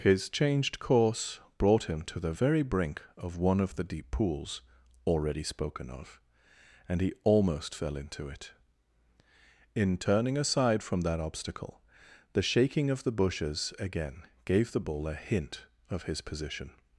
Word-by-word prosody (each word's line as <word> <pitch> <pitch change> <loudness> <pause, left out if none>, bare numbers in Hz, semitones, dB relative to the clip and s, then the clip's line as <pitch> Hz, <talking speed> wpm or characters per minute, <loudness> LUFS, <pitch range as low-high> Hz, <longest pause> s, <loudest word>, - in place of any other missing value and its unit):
"His 95 -1 +5
changed 140 -2 +2
course 115 -4 +3 0.2
brought 105 +3 +6
him 80 -2 -4
to - - -7
the 80 -2 -2
very 140 - +3
brink 95 - -1 0.2
of 90 -1 -8
one 95 +2 +3
of 95 -1 -1
the 90 - -3
deep 80 -2 -9
pools - - -2 0.4
already 75 -2 +1
spoken - - -6
of, 65 - -15 0.7
and 90 0 -1
he 95 - +1
almost 100 -8 +4
fell 75 -1 -5
into 75 +1 -9
it. - - -13 1.2
In 95 -3 +2
turning 115 +9 +2
aside 130 -7 +4
from 95 -3 -1
that 85 -1 0
obstacle, 80 0 -8 0.5
the - - +2
shaking 140 +4 +3
of 135 0 -1
the 130 - +1
bushes 90 -6 0
again 85 - -6 0.2
gave 110 +5 +3
the - - 0
bull 75 -1 -5
a 80 - -4
hint 80 +1 -4 0.2
of - - -5
his - - -4
position. 75 -1 -8
95 Hz, 155 wpm, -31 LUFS, 80-115 Hz, 1.2 s, brought